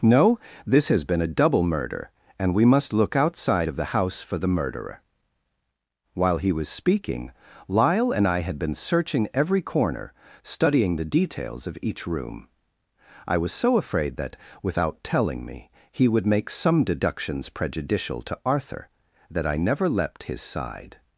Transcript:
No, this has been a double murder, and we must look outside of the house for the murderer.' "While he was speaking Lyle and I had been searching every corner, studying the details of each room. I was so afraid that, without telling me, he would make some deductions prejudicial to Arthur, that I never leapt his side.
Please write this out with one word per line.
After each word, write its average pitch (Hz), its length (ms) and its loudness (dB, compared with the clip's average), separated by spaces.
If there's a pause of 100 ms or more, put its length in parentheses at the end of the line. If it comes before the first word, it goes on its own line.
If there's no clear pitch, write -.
No, 147 380 6 (260)
this 135 220 4
has 90 160 2
been 85 180 0
a 85 60 0
double 131 360 2
murder, 64 460 -4 (300)
and 92 160 0
we 110 100 6
must 135 280 4
look 107 220 2
outside 120 540 0
of 73 80 -4
the 73 160 -4
house 95 300 -2
for - 180 -6
the 90 80 0
murderer.' 62 540 -2 (1120)
"While 90 240 0
he 85 160 0
was 78 160 -2
speaking 64 640 -2 (340)
Lyle 170 460 2
and 101 140 2
I 90 120 2
had 85 180 -4
been 76 180 -2
searching 156 600 -2
every 175 260 0
corner, 73 520 -2 (300)
studying 120 540 2
the 80 140 -4
details 64 560 -2
of 87 160 -8
each - 240 -6
room. 60 420 -6 (760)
I 90 100 0
was 85 160 0
so 247 240 2
afraid 76 400 -2
that, 67 200 -6 (260)
without 85 400 -2
telling 76 420 -2
me, 62 240 -14 (220)
he 127 180 2
would 110 160 2
make 104 240 2
some 165 340 2
deductions 76 680 -2
prejudicial 71 720 -4
to - 200 -10
Arthur, - 460 -4 (400)
that 80 160 -2
I 76 120 0
never 123 300 0
leapt 98 360 -2
his 62 180 -6
side. 53 560 -10 (200)